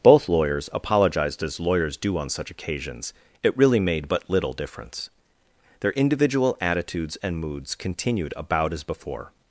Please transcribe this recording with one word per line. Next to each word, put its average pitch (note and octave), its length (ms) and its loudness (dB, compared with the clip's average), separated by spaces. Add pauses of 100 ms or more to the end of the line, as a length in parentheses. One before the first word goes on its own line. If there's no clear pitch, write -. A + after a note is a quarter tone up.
Both C#3 240 10
lawyers D2 460 0
apologized F2 680 0
as D2+ 160 -6
lawyers E2+ 360 0
do G2 220 -2
on D2 120 -4
such - 200 -8
occasions, C2+ 640 -10 (300)
it - 120 2
really B2+ 240 4
made E2 280 0
but - 200 -2
little D#2+ 260 0
difference. - 560 -10 (720)
Their G2+ 100 2
individual C3+ 720 2
attitudes F2 600 -2
and F2+ 160 -4
moods D2 380 -6
continued F#2+ 600 -4
about D#2 380 -2
as D#2 100 -8
before. C#2 480 -10 (180)